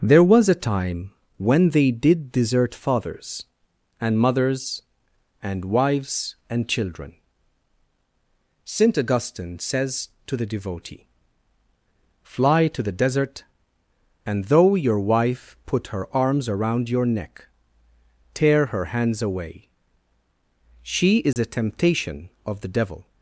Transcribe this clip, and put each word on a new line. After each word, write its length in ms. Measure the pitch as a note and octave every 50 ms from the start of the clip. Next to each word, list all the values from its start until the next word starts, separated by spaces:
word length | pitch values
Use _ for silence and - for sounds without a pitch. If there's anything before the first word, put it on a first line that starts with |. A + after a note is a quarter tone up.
| -
There 200 | G#2+ C#3 E3 F3
was 260 | F3+ A3 A#3+ A3 F#3+
a 60 | F3+
time 560 | - - A#2+ G#2 F#2+ F2+ F2+ F2 F2 F#2 G2 _ _ _ _ _
when 320 | _ F#2+ A2 C3 E3 F#3 E3+
they 220 | C#3+ D3+ C#3+ C3
did 400 | A#2+ A2+ - D3 F3 E3 C#3+ B2+
desert 420 | - B2+ A#2+ A2 B2 B2 B2 A#2+ -
fathers; 720 | - - D3 C3 A2+ - E2 D#2+ - - - - - - _ _ _ _ _ _ _ _ _ _ _
and 180 | A#2 A2+ A2
mothers, 640 | A2 A#2 B2+ B2 C3 B2+ C3 C3+ C3 - - - - _ _ _ _ _ _ _ _ _ _ _ _
and 240 | - G2+ G2 F#2+ F2+
wives 720 | F#2 G#2 A#2+ C3+ C#3+ C#3+ C#3 C3+ - - - - - - _ _ _
and 200 | A#2 A#2+ A#2 A#2
children. 460 | - B2+ G#2+ F#2 D#2+ - D2 C#2+ - _ _ _ _ _ _ _ _ _ _ _ _ _ _ _ _ _ _ _ _ _ _ _ _ _ _ _ _ _ _
Saint 320 | - - - G#3+ A#3 -
Augustine 640 | D#3 B2+ B2 B2+ A#2+ - - _ - F2+ F2 F2 E2+
says 520 | - - - C3 C3+ C3+ B2+ - - _ _ _ _ -
to 80 | C3+
the 100 | A2+ A#2
devotee: 640 | G2+ A2 G#2 G2 G2 F2 E2 _ - - - _ _ _ _ _ _ _ _ _ _ _ _ _ _ _ _ _ _ _ _ _ _ _ _
"Fly 460 | _ _ - - B2 C#3 D#3 E3 E3 D#3
to 160 | - - A2
the 100 | G#2 F2+
desert, 500 | F#2 B2+ C3+ B2+ C#3 C3+ C3+ _ - - _ _ _ _ _ _ _ _ _ _ _ _ _ _ _ _
and 200 | A2 G#2 G2+ F#2+
though 320 | G2+ C#3 D#3+ F3+ G3 G3+
your 240 | F#3+ C#3+ A#2+ G#2+ G#2
wife 580 | G2 G2+ A2+ A#2 A#2 B2 B2 - - - - _ _
put 220 | - - B2 - -
her 180 | - G2 F#2+ - -
arms 320 | C3 C3 C3 C#3 C#3+ B2+ A#2
around 400 | G2+ G2 G#2+ A2+ A#2 B2 B2 A#2
your 180 | A#2+ B2 B2
neck, 420 | A#2+ A2+ G#2+ E2 - _ - - _ _ _ _ _ _ _ _ _ _ _ _ _ _ _ _ _ _
tear 320 | - D#3 D3+ D3+ D3+ C#3+
her 280 | B2+ - G2 F2+ E2+ -
hands 240 | A#2+ A#2 A#2 A2+ G#2+
away; 480 | A2+ G2+ F#2 F#2 E2+ D#2 D#2+ - _ _ _ _ _ _ _ _ _ _ _ _ _ _ _ _ _ _ _ _ _ _ - - -
she 340 | - - - F3 F#3 G#3 A3+ -
is 140 | D3 B2 A#2+
a 140 | A#2 - -
temptation 760 | B2 A2 G#2+ - - - F3 E3 - - - D2 D2 E2+ F2+ _ _ _
of 140 | - G#2 G2+
the 140 | - F#2+ F#2
devil. 340 | A#2 A2+ F#2+ D#2+ D2 - _ _ _